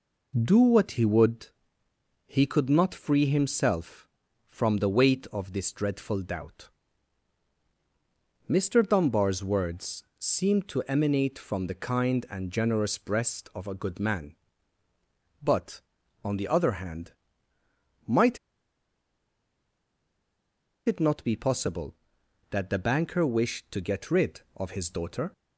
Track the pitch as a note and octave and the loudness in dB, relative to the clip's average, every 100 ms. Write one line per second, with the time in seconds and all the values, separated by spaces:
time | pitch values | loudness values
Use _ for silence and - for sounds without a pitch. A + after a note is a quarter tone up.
0 | _ _ _ A#2+ A#2 G#3+ B3 A#3 - - | _ _ _ -2 4 6 8 6 4 0
1 | A2 A2 A2+ A#2 - _ _ _ _ _ | 4 6 6 4 -16 _ _ _ _ _
2 | _ _ _ - C#3 D#3 C3 D3+ F3+ - | _ _ _ 0 2 2 2 2 2 -2
3 | - C#3+ C#3+ D3 C#3 - B2+ E2+ - - | 0 2 2 2 0 0 0 0 -6 -20
4 | _ _ _ _ _ - A2+ G#2 G2+ G#2 | _ _ _ _ _ -2 0 2 2 4
5 | C3+ C3 - G#2 G2 F#2+ - - G2+ G2 | 4 2 -4 -10 -6 -6 -6 -4 -6 -6
6 | - G2+ F2+ E2+ D2 - - _ _ _ | -6 -6 -4 -8 -10 -20 -20 _ _ _
7 | _ _ _ _ _ _ _ _ _ _ | _ _ _ _ _ _ _ _ _ _
8 | _ _ _ _ - D#3+ - A#3+ A3 G3 | _ _ _ _ -2 -2 2 2 4 2
9 | D#3 G#2+ G2 F#2 F#2+ G2+ F2 F2 - - | 2 2 2 0 0 0 0 -6 -12 -14
10 | _ _ - - F#3+ G3+ - C3 - C#3 | _ _ -8 -2 0 0 0 -6 -2 0
11 | D3+ C#3+ C3+ - - G2 F2+ F2+ - B2 | 2 2 0 -4 -6 -4 -4 -6 -4 0
12 | B2+ B2+ - F#2+ F#2 A#2 A2+ A2 G#2 - | 0 -2 -4 -8 -4 -2 0 0 -2 -4
13 | - G#2+ A#2+ - - G#2 G2 F#2+ G2 F2+ | -2 -2 -2 -6 -12 -10 -10 -6 -6 -2
14 | G#2 G2 D2 - _ _ _ _ _ _ | -2 -2 -6 -20 _ _ _ _ _ _
15 | _ _ _ _ D3 A2+ - - _ _ | _ _ _ _ 0 0 -2 -20 _ _
16 | _ _ G#2 G2+ F#2+ E3 D#3+ F#2 F#2 E2 | _ _ -6 -4 0 0 0 -2 -8 -10
17 | E2+ _ _ _ _ _ _ _ _ _ | -12 _ _ _ _ _ _ _ _ _
18 | - B2+ A#3+ - _ _ _ _ _ _ | -2 2 2 0 _ _ _ _ _ _
19 | _ _ _ _ _ _ _ _ _ _ | _ _ _ _ _ _ _ _ _ _
20 | _ _ _ _ _ _ _ _ - - | _ _ _ _ _ _ _ _ -4 0
21 | D#3 C#3+ - G#2+ C3 B2+ G2 E2+ D2 - | 0 0 -2 -2 -2 -2 -4 -6 -10 -14
22 | _ _ _ _ _ G2+ F#2 G2 G#2 C#3 | _ _ _ _ _ -6 -2 -2 0 0
23 | E3 F3+ D#3 A2+ A#2+ - _ G#2 F2 G2 | 0 0 0 0 -2 -4 _ -8 -4 -6
24 | - F3+ D#3 - _ - F#2+ G2 F2 F2 | 0 0 0 -4 _ -10 -8 -6 -6 -6
25 | E2+ - E3+ _ _ | -6 -6 -8 _ _